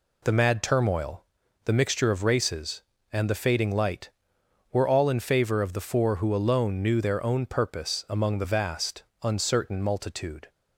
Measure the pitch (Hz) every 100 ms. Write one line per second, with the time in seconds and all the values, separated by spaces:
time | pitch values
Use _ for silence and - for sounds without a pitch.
0 | _ _ - 113 120 113 - 135 120 87
1 | 69 - _ _ _ _ - 113 135 -
2 | 120 95 104 123 - 80 78 - _ _
3 | _ 110 107 107 131 120 107 101 107 90
4 | - _ _ _ _ _ _ 123 131 131
5 | 143 123 - 131 117 107 98 98 - 123
6 | 113 95 107 101 107 127 110 95 104 117
7 | 104 101 117 127 127 - 113 82 78 -
8 | - 104 107 101 95 107 95 80 - -
9 | _ _ 117 104 - 123 - 95 101 101
10 | - - 87 76 - _ _